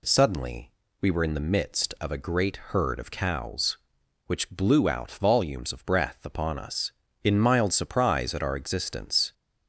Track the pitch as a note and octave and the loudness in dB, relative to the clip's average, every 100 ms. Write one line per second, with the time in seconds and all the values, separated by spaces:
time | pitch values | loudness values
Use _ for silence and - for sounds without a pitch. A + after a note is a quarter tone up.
0 | - - C3+ E2 B1+ A#1+ - _ _ _ | 2 4 4 2 -6 -8 -14 _ _ _
1 | G2 E2+ D#2+ D2+ D2+ G2 - - - - | 0 2 0 0 2 0 0 -4 -6 -6
2 | D2 D2 D#2 F2 F#2+ - - G2+ C#2+ A#1+ | -6 -6 -2 0 0 -2 -4 0 0 -2
3 | A#1+ - F#2+ D2+ A1+ G1+ - - _ _ | -8 -4 -2 -2 -6 -4 -4 -6 _ _
4 | _ _ - F2 - F#2 G2 D3 F#2+ B1 | _ _ -6 -4 -4 0 4 6 4 0
5 | A#1 - G2+ A#2+ E2 C2 B1 B1+ - F#2 | -6 0 2 4 2 -4 -8 -10 0 0
6 | C#2+ - - - D#2+ D2 - - - _ | 0 -4 -10 -4 -4 -4 -8 -6 -8 _
7 | _ _ G#2+ G2+ A#2 B2 G#2 - - - | _ _ 2 4 4 4 2 0 0 0
8 | B2 D2 B1 D#2 C#2 C#2 - F#2 - A1+ | 2 2 -2 -4 -4 -4 -4 -4 -4 -8
9 | G1+ - - _ _ _ | -2 -2 -2 _ _ _